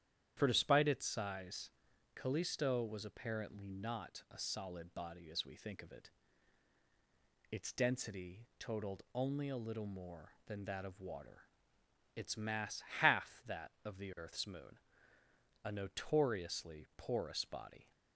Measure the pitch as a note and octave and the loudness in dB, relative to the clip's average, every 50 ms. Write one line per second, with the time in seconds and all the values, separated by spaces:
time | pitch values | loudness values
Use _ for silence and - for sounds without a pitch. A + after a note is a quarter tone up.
0 | _ _ _ _ _ _ _ - D3 C3 A#2 - - - C#3+ C#3+ D3+ D3 C3+ - | _ _ _ _ _ _ _ 4 6 6 6 4 8 10 10 10 10 6 4 2
1 | - - - A#2 G#2 G2+ F#2+ F#2+ F#2 F2+ - - - - _ _ _ _ _ _ | 0 -2 0 0 0 0 -2 -4 -6 -6 -8 -8 -8 -10 _ _ _ _ _ _
2 | _ _ _ - - C3 C3+ D#3+ F3 - - - D3+ C3+ B2+ B2 A#2 G#2+ G#2+ G#2 | _ _ _ -2 0 2 2 2 2 0 0 2 4 4 6 4 4 2 -2 -4
3 | G2+ G#2 - - - A#2 A2 A2 G#2 C#2+ C2+ G2+ G2 G2 F#2+ F#2+ G2+ A#2 A#2+ G#2+ | -4 -6 -8 -4 -2 0 0 0 0 -2 -6 -8 -6 -4 -4 -2 -2 0 0 -2
4 | F2 - - - - _ - - - - - A2 G2 F#2+ F2+ F2 E2+ F2 - F#2 | -4 -6 -10 -14 -14 _ -8 -6 -4 -2 -2 -2 -2 -4 -4 -6 -6 -6 -6 -6
5 | E2+ E2+ E2+ F2 E2+ D#2+ D#2 - - C2+ D2 - - A2 G2 - F2 D2+ C2 A1+ | -6 -4 -6 -8 -10 -4 -4 -4 -4 -4 -10 -6 -6 -6 -6 -6 -10 -12 -12 -14
6 | - - _ _ _ _ _ _ _ _ _ _ _ _ _ _ _ _ _ _ | -14 -18 _ _ _ _ _ _ _ _ _ _ _ _ _ _ _ _ _ _
7 | _ _ _ _ _ _ _ _ _ _ - G2+ - - - - B2 B2 C3 - | _ _ _ _ _ _ _ _ _ _ -6 -4 -4 -6 2 4 4 4 4 2
8 | - A#2 G2+ F#2+ F2+ F2 F2+ G#2+ A#2 _ _ _ - - A2+ G#2+ G#2 G2 G2 F#2+ | -2 -4 -4 -4 -6 -6 -10 -12 -16 _ _ _ -4 -2 0 0 0 -2 -4 -4
9 | - _ - B2 C3 C3+ C#3 C#3+ C#3+ C#3 C#3 B2 A2 A2+ A2 A2 G#2+ G2+ G2 F#2+ | -8 _ -2 0 0 2 2 0 0 -2 -2 -2 -2 -2 -2 -2 -2 -2 -4 -4
10 | F2+ F2 F2 D#2+ - - - - _ - G#2+ G#2 G2+ G2+ F#2+ F#2+ F#2+ G2 F#2 - | -6 -6 -8 -10 -12 -16 -20 -20 _ -6 -6 -4 -2 -2 -2 -2 -2 -4 -6 -6
11 | F#2+ F2+ D#2+ D2 C#2+ A1+ G1+ G1+ - _ _ _ _ _ _ _ _ _ _ _ | -6 -6 -4 -6 -8 -10 -16 -18 -20 _ _ _ _ _ _ _ _ _ _ _
12 | _ _ _ A#2 G#2 - - A2 G#2+ A2 A2 A2 G#2+ G2+ - - - - - - | _ _ _ -8 -6 -4 -4 -2 -2 0 0 0 0 -2 -4 -8 -8 -6 0 6
13 | D#3+ D3+ B2+ G2 - - - - - A2+ G2 E2+ D#2+ - _ _ _ G#2+ G2 F#2 | 8 8 8 6 0 -6 -16 -14 -6 -4 -4 -4 -4 -10 _ _ _ -8 -6 -4
14 | G2+ F#2+ F2+ - E2 D#2+ - - - G#2+ F2+ E2 C2+ G1+ - - _ _ _ - | -6 -6 -4 -6 -8 -8 -6 -6 -4 -4 -6 -8 -10 -14 -18 -20 _ _ _ -20
15 | - - - - _ _ _ _ _ _ _ _ - G#2+ G#2 G2+ G2 F#2+ _ - | -20 -20 -20 -20 _ _ _ _ _ _ _ _ -6 -4 -2 -2 -4 -2 _ -6
16 | - - D3+ D3+ D3 B2+ A2 F#2+ E2+ E2+ - - - E2 D#2+ D2+ D2+ - _ - | 0 4 6 6 6 6 4 0 -2 -2 -4 -4 -4 -6 -10 -10 -12 -14 _ -10
17 | - - B2 A2 E2+ C#2+ D2 - - - - B1+ A1 - - - - - _ _ | -2 2 2 2 2 0 -2 -4 -4 -4 -4 -6 -6 -8 -14 -16 -20 -20 _ _
18 | _ _ _ | _ _ _